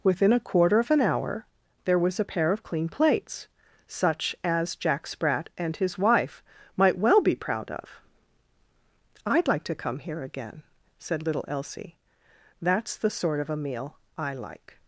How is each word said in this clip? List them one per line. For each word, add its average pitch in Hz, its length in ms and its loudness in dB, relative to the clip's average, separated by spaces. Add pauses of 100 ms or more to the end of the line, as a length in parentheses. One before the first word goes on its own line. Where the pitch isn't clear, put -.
Within 196 300 4
a 247 60 4
quarter 180 400 4
of 233 100 -2
an 302 100 6
hour 175 460 0 (400)
there 180 140 4
was 180 200 0
a 208 60 0
pair 170 300 0
of 214 100 -4
clean 160 240 -4
plates - 640 0 (360)
such - 480 -2 (120)
as 170 320 -2
Jack 147 300 -2
Spratt 143 500 -2
and 165 180 -4
his 185 240 -4
wife 185 420 0 (360)
might 190 200 4
well 240 240 4
be 190 140 2
proud 113 340 -6
of. - 300 -10 (1300)
"I'd 277 240 2
like 180 160 0
to 165 100 -4
come 123 240 -6
here 151 240 -8
again," 135 400 -10 (360)
said 156 280 -4
little 147 220 -2
Elsie. - 480 -8 (640)
"That's 180 340 -2
the 214 160 0
sort 151 300 -2
of 143 80 -4
a 151 80 -2
meal 139 400 -6 (200)
I 143 180 -4
like. 101 420 -14 (120)